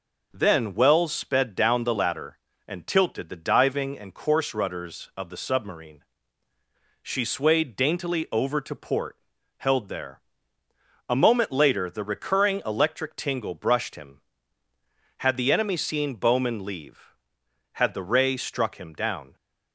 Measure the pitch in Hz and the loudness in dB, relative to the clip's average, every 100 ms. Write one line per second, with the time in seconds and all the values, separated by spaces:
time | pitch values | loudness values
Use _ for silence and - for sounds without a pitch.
0 | _ _ _ 95 180 156 110 92 131 160 | _ _ _ 0 2 4 0 4 6 6
1 | 165 - - 135 127 95 110 120 120 107 | 2 -6 -2 0 0 2 2 2 0 0
2 | 87 80 73 _ _ _ - 92 - 190 | 0 -2 -10 _ _ _ -12 -12 0 2
3 | 185 - 85 90 80 113 135 135 135 139 | 2 -2 -10 -8 2 4 4 0 -6 -8
4 | 101 - - 156 - 110 95 90 87 - | -14 -6 0 0 0 -2 -2 -4 -8 -12
5 | - - 90 87 - 131 104 82 80 78 | -14 -12 -10 -10 -2 -2 -2 -12 -16 -20
6 | _ _ _ _ _ _ _ _ _ _ | _ _ _ _ _ _ _ _ _ _
7 | - - 117 - 151 160 151 110 131 175 | -8 -6 -4 0 2 4 0 0 0 0
8 | 175 170 - 113 135 143 - 147 - 120 | -2 -4 0 0 0 -2 -4 -12 -4 -4
9 | 76 - _ _ _ _ 135 131 98 87 | -4 -12 _ _ _ _ 0 0 -2 -8
10 | 69 65 _ _ _ _ _ _ _ _ | -8 -14 _ _ _ _ _ _ _ _
11 | - 127 185 240 214 135 147 104 90 107 | -4 4 4 4 0 4 4 4 -2 -4
12 | 101 101 - 196 202 196 - 107 151 - | -4 -6 -2 0 2 0 -4 0 0 0
13 | 151 - 143 135 104 87 110 120 - - | -10 -6 -4 -4 -6 -2 2 2 0 -12
14 | 69 69 _ _ _ _ _ _ _ _ | -16 -20 _ _ _ _ _ _ _ _
15 | _ _ 135 127 127 180 214 175 - 151 | _ _ -2 0 0 2 0 -4 -4 -2
16 | 147 113 117 127 127 113 98 92 71 57 | -4 0 2 4 2 -2 -6 -8 -12 -20
17 | - _ _ _ _ _ _ - 123 98 | -20 _ _ _ _ _ _ -2 0 0
18 | 90 123 131 131 - - 110 - 87 80 | 0 2 2 -2 -6 -2 -2 -2 -14 -6
19 | 110 87 67 _ _ _ _ | -6 -6 -10 _ _ _ _